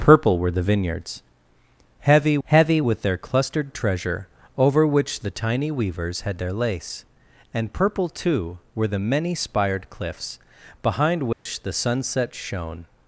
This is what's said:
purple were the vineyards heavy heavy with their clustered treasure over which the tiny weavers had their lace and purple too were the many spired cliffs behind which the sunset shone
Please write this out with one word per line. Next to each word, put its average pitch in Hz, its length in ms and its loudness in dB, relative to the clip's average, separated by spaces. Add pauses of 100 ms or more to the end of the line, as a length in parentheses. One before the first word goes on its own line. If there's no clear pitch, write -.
purple 131 380 6
were 90 100 0
the 87 140 0
vineyards 90 640 -2 (720)
heavy 147 460 4
heavy 156 380 4
with 120 220 0
their 95 140 0
clustered 135 600 -2
treasure 92 520 -2 (300)
over 143 300 4
which 143 320 0
the 104 100 -4
tiny 123 400 -2
weavers 90 520 -4
had 92 200 -6
their 92 140 -4
lace 104 520 -4 (480)
and 113 200 -4
purple 190 360 0
too 92 520 -2 (160)
were 110 100 0
the 101 140 -2
many 147 340 -2
spired 98 560 -2
cliffs - 480 -10 (460)
behind 147 400 0
which - 400 -6
the 98 80 -4
sunset 123 600 -2
shone 85 540 -8 (220)